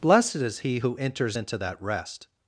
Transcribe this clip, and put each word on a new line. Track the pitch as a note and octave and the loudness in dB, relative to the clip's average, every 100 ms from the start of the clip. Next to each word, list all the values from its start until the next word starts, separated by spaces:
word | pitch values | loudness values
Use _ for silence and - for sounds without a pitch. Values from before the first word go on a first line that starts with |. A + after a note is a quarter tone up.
Blessed | D#3 G#3+ A#3 D#3 | 8 6 6 -2
is | B2 - | -2 -2
he | C3+ B2 | -2 0
who | B2 B2 | 0 -2
enters | C3+ C3 A#2+ A2 | -4 -2 -2 -2
into | G#2+ G#2+ | -6 -4
that | F#2 - | -4 -6
rest. | G2 G2+ D#2+ - - _ | -4 -4 -6 -16 -20 _